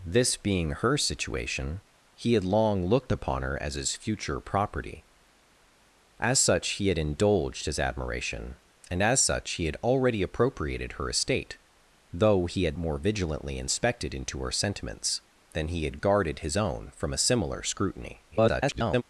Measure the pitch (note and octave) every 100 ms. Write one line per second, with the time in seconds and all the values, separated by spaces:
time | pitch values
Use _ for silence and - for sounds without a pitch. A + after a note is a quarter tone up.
0 | E2+ G#2 B2+ - G2+ F#2+ D#2+ C#2+ A2+ C#3+
1 | - D2 - A#1+ A#1+ - C2+ F#2 _ _
2 | _ - A#2+ A2+ F#2 G#2+ A2 G2 F2+ B2
3 | - - - C2 C2 C#2+ D2 C#2+ C2 -
4 | - G#2+ - C2 - G2 G#2 C#3 - D#2
5 | _ _ _ _ _ _ _ _ _ _
6 | _ _ A2+ C3 - F2+ - - G2 E2
7 | D2+ D2 G#2 G2+ C2+ - - C#2+ C2+ A#1+
8 | B1+ A#1+ - A#1 A#1 - _ _ - F2+
9 | G#2 C3+ - C2 - - D#2+ - A#2 C3+
10 | B2+ A2+ E2+ - B2 - D2+ B1+ B1 -
11 | B1+ B1 - A#2+ - - _ _ _ _
12 | _ F2 G#2+ G2 F2 G2+ E2 D2+ D#2+ C#2+
13 | E2 G#2+ E2+ D2 C#2+ C2 C2 - A#2 -
14 | C#2+ C2 B1+ C#2 B1+ - G#2 G2 - -
15 | - - _ _ _ E2+ D#2 F2 D2 C#2
16 | G2+ G2+ E2 C#2 D#2+ F2 G#2+ A1+ G#1+ -
17 | - C3+ - B2 D2+ F2+ - - G2 -
18 | - - _ - A2 - C#3+ - A2+ B2